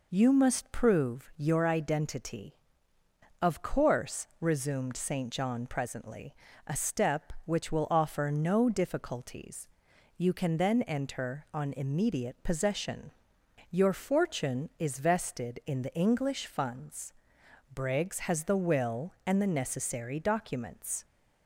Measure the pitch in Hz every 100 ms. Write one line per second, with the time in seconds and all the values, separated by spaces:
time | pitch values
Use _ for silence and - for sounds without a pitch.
0 | _ 180 240 269 262 254 - - 240 180
1 | 127 123 - - 147 160 165 165 151 151
2 | 151 127 - 113 98 _ _ _ _ _
3 | _ _ - _ 175 151 - 262 294 135
4 | - - - _ 165 151 135 135 127 123
5 | - 139 123 - 131 120 123 - 120 117
6 | 107 110 139 - - - - 143 - -
7 | 190 147 _ - - 165 - 160 151 165
8 | 151 - 147 147 160 208 247 196 180 151
9 | - 123 - 87 - - - _ _ _
10 | _ - 180 175 180 160 185 240 - 147
11 | 139 - 127 139 - 156 143 139 139 147
12 | 226 147 120 - - 160 208 202 - 113
13 | - _ _ _ _ - - 170 190 180
14 | - 285 349 - 143 127 160 _ 156 131
15 | 156 180 - - 120 120 - 131 127 165
16 | 196 247 269 269 - - 131 127 147 -
17 | - - _ _ - - _ 127 131 131
18 | 185 - - 165 160 196 175 143 120 117
19 | 170 _ - 196 202 151 - 127 - 123
20 | 117 147 208 220 - 127 107 64 - -
21 | - _ _ _